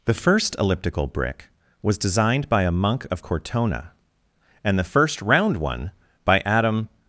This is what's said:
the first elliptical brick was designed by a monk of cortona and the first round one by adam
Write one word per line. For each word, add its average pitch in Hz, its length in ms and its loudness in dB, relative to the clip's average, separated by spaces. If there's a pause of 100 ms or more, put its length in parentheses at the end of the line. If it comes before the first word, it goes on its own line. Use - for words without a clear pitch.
the 117 80 2
first - 440 0
elliptical 85 500 0
brick 67 420 -6 (320)
was 104 160 0
designed 110 520 0
by 101 140 2
a 90 80 2
monk 101 400 0
of 90 120 -6
cortona 82 680 -4 (720)
and 101 140 2
the 92 60 0
first 147 380 0
round 143 360 2
one 65 340 -4 (340)
by 95 200 4
adam 110 440 0 (180)